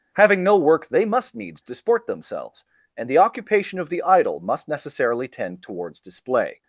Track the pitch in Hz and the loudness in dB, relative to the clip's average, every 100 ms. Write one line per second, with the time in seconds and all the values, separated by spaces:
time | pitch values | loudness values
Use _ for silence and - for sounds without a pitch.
0 | _ - 202 196 185 202 147 160 - 165 | _ 2 4 4 4 4 4 2 2 0
1 | 214 220 - 113 92 - - 123 - 233 | 0 -2 -4 -12 -14 -14 -16 -8 -2 -2
2 | - 87 - 82 58 - _ _ _ - | -2 -10 -8 -10 -12 -18 _ _ _ -12
3 | 120 143 214 254 202 214 - 185 151 170 | 0 4 4 2 -2 -2 0 -8 -6 -4
4 | 151 190 110 78 90 127 - 147 147 - | 4 4 4 -4 -4 -6 -4 -8 -6 -2
5 | 123 120 127 - 95 92 - 90 85 - | -2 -2 -6 -8 -8 -8 -12 -10 -10 -12
6 | 95 - - 123 80 - | -16 -14 -2 0 0 -6